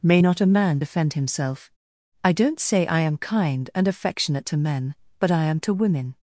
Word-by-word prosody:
"May 175 +1 +6
not 180 -1 +4
a 200 - +5
man 190 -6 +3
defend 150 +1 -2
himself? 135 -1 -4 0.5
I 185 - +5
don't 270 - +1
say 190 -7 +2
I 165 0 +1
am 155 -2 0
kind 150 - -2
and 185 +1 +2
affectionate 185 -7 -2
to 160 - -2
men; 145 -2 -2 0.2
but 190 -2 +1
I 165 -2 +2
am 155 0 -1
to 210 - -1
women." 165 -12 -1
165 Hz, 200 wpm, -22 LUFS, 145-190 Hz, 0.5 s, May